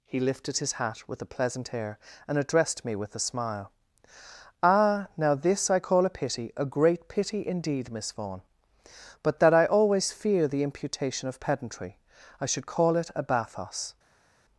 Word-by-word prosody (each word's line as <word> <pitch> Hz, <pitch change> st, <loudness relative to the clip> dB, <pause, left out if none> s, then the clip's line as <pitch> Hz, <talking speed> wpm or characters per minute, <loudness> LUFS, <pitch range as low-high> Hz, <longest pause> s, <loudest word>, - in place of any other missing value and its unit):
He 130 Hz, -, -4 dB
lifted 135 Hz, +2 st, -2 dB
his 145 Hz, -, -1 dB
hat 115 Hz, -3 st, -5 dB
with 130 Hz, -, -10 dB
a -, -, -11 dB
pleasant 125 Hz, -1 st, -4 dB
air, 105 Hz, -2 st, -7 dB, 0.3 s
and 145 Hz, 0 st, 0 dB
addressed 160 Hz, +3 st, +1 dB
me 115 Hz, -3 st, -4 dB
with 105 Hz, +1 st, -8 dB
a 110 Hz, -, 0 dB
smile, 110 Hz, -5 st, -5 dB, 0.9 s
"Ah! 200 Hz, +2 st, +5 dB
now, 150 Hz, -2 st, +3 dB
this 190 Hz, +9 st, +2 dB
I 190 Hz, -1 st, +4 dB
call 185 Hz, 0 st, +3 dB
a 185 Hz, -, -11 dB
pity, 120 Hz, -4 st, -5 dB
a 140 Hz, -, -2 dB
great 165 Hz, +5 st, +2 dB
pity, 205 Hz, -1 st, -3 dB
indeed, 145 Hz, -9 st, -4 dB
Miss 110 Hz, -2 st, -6 dB
Vaughan; 95 Hz, -3 st, -9 dB, 0.8 s
but 155 Hz, -, -1 dB
that 165 Hz, -2 st, +8 dB
I 165 Hz, 0 st, +8 dB
always 205 Hz, -2 st, +4 dB
fear 195 Hz, -8 st, +2 dB
the 140 Hz, +1 st, -1 dB
imputation 140 Hz, -2 st, -5 dB
of 130 Hz, -, -8 dB
pedantry, 115 Hz, -9 st, -5 dB, 0.4 s
I -, -, -3 dB
should -, -, -1 dB
call 165 Hz, 0 st, +2 dB
it 170 Hz, 0 st, -1 dB
a 150 Hz, -, -4 dB
bathos. 120 Hz, -5 st, -3 dB
145 Hz, 175 wpm, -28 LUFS, 120-170 Hz, 0.9 s, that